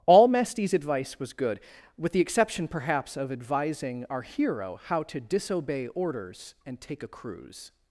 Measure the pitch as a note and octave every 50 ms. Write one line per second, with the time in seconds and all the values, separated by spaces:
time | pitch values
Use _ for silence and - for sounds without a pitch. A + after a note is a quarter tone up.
0 | _ - F3 G3 A#3 B3+ B3 B3 A#3+ - - - G3+ F3+ G3 E3+ C#3+ D3 C#3+ C3
1 | C3+ - - - C3+ A#2+ - - C3 A#2 G#2 F#2+ - - - - - - _ -
2 | D#3 E3+ - F#3 E3+ - - A#3 A3 G#3+ - - E3 D3+ - D#3+ B2+ D#3+ D#3 C#3
3 | B2+ - - C#3+ C#3 C3 C3+ A#2+ B2 A2+ C#3+ C#3 D3 D#3+ D3+ - D3 C3 B2 B2
4 | A#2+ - C3+ B2+ - - - - D4 C4 D3+ A2 F#2+ F#2 F2+ - - - F3+ D#3+
5 | D#3 - - C#3+ A#2 G#2+ F3+ G3+ - - G3 F3 D3 C#3+ D3 C3+ B2+ A#2+ - F3+
6 | F#3 E3+ C3+ A#2 F#2+ F2+ - - - - - _ _ C#3 B2+ B2 - - D3+ -
7 | - - - - - A#2+ F2+ - C2+ - - - - - _ _ _ _